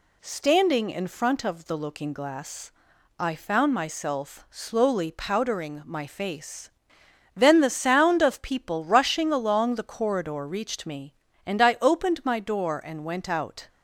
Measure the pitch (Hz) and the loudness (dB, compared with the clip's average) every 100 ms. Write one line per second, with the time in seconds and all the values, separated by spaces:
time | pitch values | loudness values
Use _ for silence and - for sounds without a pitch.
0 | _ _ - - 277 339 381 254 214 - | _ _ -14 -2 4 4 4 2 -2 -4
1 | 185 - 240 269 208 170 - 160 151 - | -8 -2 -2 0 -4 -6 -6 -6 -6 -6
2 | 147 143 143 135 151 - - _ _ _ | -8 -6 -8 -10 -12 -16 -18 _ _ _
3 | _ _ 170 156 - 208 285 226 160 - | _ _ -6 -6 -2 0 2 0 -4 -6
4 | 156 139 143 - - - - 226 262 226 | -4 -4 -6 -16 -20 -16 -4 2 2 2
5 | 160 - - 208 247 202 151 147 151 156 | -4 -8 -2 -2 0 -4 -6 -12 -10 -10
6 | 143 - 196 151 - - - _ _ _ | -10 -8 -8 -8 -12 -16 -18 _ _ _
7 | _ _ _ - 262 330 262 - 262 262 | _ _ _ 4 6 8 6 2 2 6
8 | 330 349 294 - - 254 - 160 160 233 | 6 4 2 0 -8 -8 -4 -6 4 4
9 | 269 - 311 285 220 208 233 233 - - | 4 0 0 0 2 2 2 -2 -8 -4
10 | 214 196 165 147 143 190 220 - 165 143 | -2 -2 -4 -8 -6 -8 -8 -10 -8 -10
11 | 139 _ _ _ - 208 240 233 254 330 | -12 _ _ _ -6 4 4 6 2 4
12 | 381 330 262 233 202 208 175 151 151 160 | 0 0 -2 -4 -2 -2 -2 -4 -6 -10
13 | 156 180 180 165 131 - - _ | -6 -6 -2 -2 -4 -10 -20 _